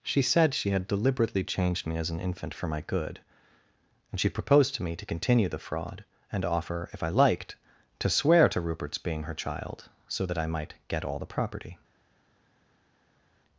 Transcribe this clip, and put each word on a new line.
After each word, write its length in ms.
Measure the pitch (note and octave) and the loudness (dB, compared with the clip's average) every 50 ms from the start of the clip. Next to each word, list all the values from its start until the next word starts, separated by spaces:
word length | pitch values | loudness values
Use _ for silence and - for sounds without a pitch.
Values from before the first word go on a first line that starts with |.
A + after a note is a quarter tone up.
| _ | _
"She 180 | - - C#3 | 0 0 0
said 320 | C3 - - E3 E3 D3+ C3+ | 2 4 4 4 4 4 2
she 180 | - - G2+ | 0 0 2
had 160 | G2 F#2+ F#2 | 2 2 0
deliberately 560 | - G#2 G2 A2 C3+ C3 C3 A#2 - - G2 F#2 | 0 -2 2 2 2 2 2 0 2 2 -2 -2
changed 420 | - - - F2+ F2+ F2 - - | 0 0 2 2 2 2 0 -2
me 120 | D#2+ E2 | -2 -2
as 120 | E2 E2 F2 | -2 0 -2
an 100 | E2 D#2+ | -2 -2
infant 340 | - F#2 F2 - - D2+ - | -2 -2 -2 -2 -6 -8 -6
for 140 | - - | -4 -4
my 140 | E2 D#2 D2+ | -2 -2 -4
good, 380 | D2 - G2 F2+ D#2 E2 F2 - _ _ _ _ _ _ _ _ _ _ _ _ _ _ _ _ _ _ | -2 -2 -2 -2 -2 -4 -8 -12 _ _ _ _ _ _ _ _ _ _ _ _ _ _ _ _ _ _
and 80 | - F#2+ | -6 0
she 100 | - G2 | 0 0
proposed 460 | - - - - C#3 D3 C3+ - - | 0 -2 2 6 6 6 6 4 0
to 80 | - F#2+ | -4 -4
me 120 | E2+ E2+ | -4 -4
to 100 | - - | -6 -6
continue 420 | - F#2 E2 - - B2 A#2+ G#2 E2 | -6 -6 -2 2 4 4 4 4 2
the 80 | - - | -2 -6
fraud, 440 | - - D#2 E2 E2+ E2+ F2 F#2 - _ _ _ _ _ | -6 -4 -4 -4 -4 -6 -10 -12 -16 _ _ _ _ _
and 120 | - G2 F2+ | -4 -2 0
offer, 460 | F2+ E2+ E2+ E2 - E2+ E2+ E2+ - - | 2 0 0 0 -2 -6 -6 -6 -8 -6
if 100 | - E2 | -4 -4
I 60 | E2 | 0
liked, 460 | E2+ A#2 C#3 B2+ F#2 - - - - _ _ _ _ _ _ _ _ _ | 4 4 4 4 4 0 -4 -14 -14 _ _ _ _ _ _ _ _ _
to 100 | - F#2+ | -2 0
swear 400 | - - - D3 E3+ E3+ C#3+ G2 | 0 2 4 6 6 8 6 6
to 120 | - F2+ | 4 0
Rupert's 360 | E2+ E2+ E2 - D2+ D2 - | -2 -2 -4 -4 -6 -8 -8
being 260 | - _ F2 D#2+ D#2 D2+ | -6 _ -4 -4 -2 -4
her 100 | D#2 D#2 | -6 -6
child, 560 | - - - D2 - - - - - - - _ _ _ | -6 -6 -6 -6 -6 -6 -8 -10 -12 -14 -20 _ _ _
so 180 | _ - - G2 | _ -6 -4 -2
that 120 | F2 E2+ | -2 -2
I 100 | E2 D#2+ | -2 0
might 260 | D#2+ E2 D#2 D2+ - - _ _ | 0 -2 -2 -4 -6 -12 _ _
get 180 | _ E2 D#2 D2+ | _ -4 -4 -2
all 140 | D2 C#2+ D2 | -4 -6 -6
the 60 | - | -8
property." 520 | - - - A#2 G#2 - E2 - - F2+ - _ _ _ _ _ _ _ _ _ _ _ _ _ _ _ _ _ _ _ _ _ _ _ _ _ _ _ _ _ _ _ _ _ _ _ | -6 -2 -4 -2 -2 -4 -10 -10 -12 -14 -16 _ _ _ _ _ _ _ _ _ _ _ _ _ _ _ _ _ _ _ _ _ _ _ _ _ _ _ _ _ _ _ _ _ _ _